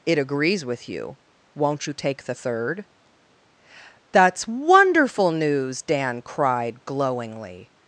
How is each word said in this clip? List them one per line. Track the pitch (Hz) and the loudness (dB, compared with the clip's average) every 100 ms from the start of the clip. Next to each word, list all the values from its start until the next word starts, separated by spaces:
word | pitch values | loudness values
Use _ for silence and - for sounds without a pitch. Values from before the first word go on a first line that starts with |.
It | - 160 | 0 0
agrees | 135 143 156 202 | 0 0 0 0
with | 127 120 - | -4 -8 -8
you. | 85 55 135 _ _ _ | -10 -10 -14 _ _ _
Won't | 147 147 147 - | -2 -2 -2 -6
you | |
take | 143 147 135 | -4 -4 -4
the | - | -8
third?" | 123 131 117 120 180 202 _ _ _ _ _ _ _ _ - - _ _ | -6 -4 -2 -4 -6 -12 _ _ _ _ _ _ _ _ -20 -20 _ _
"That's | 202 185 - - | 6 6 2 -8
wonderful | 240 302 381 392 330 262 - 185 | -4 6 6 6 4 2 2 0
news!" | 160 151 143 131 127 | 2 0 0 -2 -6
Dan | - 143 135 120 | -2 0 0 -4
cried | - - 135 123 120 117 | -8 0 0 2 -2 -8
glowingly. | - 139 135 123 117 110 101 90 107 _ | -8 -2 -2 -2 -8 -12 -14 -16 -20 _